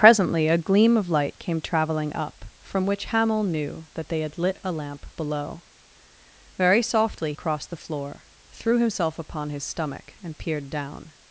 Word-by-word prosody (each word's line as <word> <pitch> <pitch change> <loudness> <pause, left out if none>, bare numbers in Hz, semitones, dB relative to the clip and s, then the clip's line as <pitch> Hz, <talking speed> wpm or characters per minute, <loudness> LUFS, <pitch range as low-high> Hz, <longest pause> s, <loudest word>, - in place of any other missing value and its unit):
Presently 190 -8 +9
a 165 +1 +5
gleam 210 +7 +6
of 190 -5 -1
light 145 -3 +1
came 165 -2 -3
travelling 155 -2 0
up, 155 -2 -5 0.2
from 195 -1 -1
which 200 0 0
Hamel 225 -1 +2
knew 160 -3 -3
that 160 -2 -7
they 160 -2 -1
had 155 -1 -5
lit 185 +2 0
a 185 - -2
lamp 145 -3 -7
below. 150 +1 -4 1.0
Very 185 +4 +6
softly 220 -9 +1
across 150 0 -3
the 170 - -9
floor, 145 -3 -8 0.3
threw 235 +1 +1
himself 195 -9 +1
upon 150 -2 -6
his 145 -1 -6
stomach 155 -2 -5
and 165 -3 -9
peered 150 -4 -4
down. 145 +1 -7
160 Hz, 170 wpm, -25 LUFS, 150-195 Hz, 1.0 s, Presently